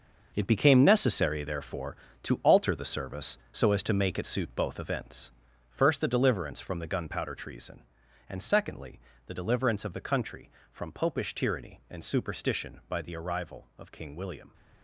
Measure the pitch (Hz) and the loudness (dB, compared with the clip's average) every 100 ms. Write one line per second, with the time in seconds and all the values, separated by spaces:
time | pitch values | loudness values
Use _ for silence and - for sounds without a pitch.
0 | _ _ _ - 95 107 147 127 151 214 | _ _ _ -4 2 6 8 8 8 6
1 | 127 - 78 76 73 73 - 73 69 - | 4 4 2 0 -4 -6 -6 -8 -8 -10
2 | - - - - 147 196 - 82 69 - | -20 -14 -4 2 6 6 4 -2 -2 -4
3 | 67 73 - - _ - 110 98 - 101 | -6 -4 -6 -6 _ 2 4 4 2 2
4 | 98 - - - 85 - 78 - 80 78 | 2 0 -2 -2 -2 -2 -2 -4 -6 -6
5 | - - - _ _ _ _ - 135 147 | -6 -8 -8 _ _ _ _ 2 2 2
6 | 139 123 131 104 76 69 - 87 82 92 | 0 4 4 4 -4 -8 -6 -4 -2 -4
7 | 82 85 76 69 - 60 - - - _ | -2 -6 -6 -8 -10 -8 -8 -10 -20 _
8 | _ _ - 95 - 208 202 - 67 - | _ _ -10 -6 0 0 0 -10 -14 -16
9 | - _ - 90 90 120 123 104 98 90 | -20 _ -10 -4 0 0 2 0 -4 -8
10 | - 135 110 64 - _ _ - 82 - | -2 -2 -2 -10 -18 _ _ -10 -10 -2
11 | 165 131 104 - 120 80 58 - _ 85 | -2 -2 -6 -2 -2 -2 -8 -18 _ -8
12 | - 131 104 - - 113 67 - _ 87 | -2 0 0 -4 -2 -2 -6 -14 _ -6
13 | 85 82 85 87 85 62 - - 90 - | -4 -8 -4 -4 -6 -12 -18 -20 -18 -12
14 | 73 76 95 73 - _ _ _ | -12 -8 -8 -8 -14 _ _ _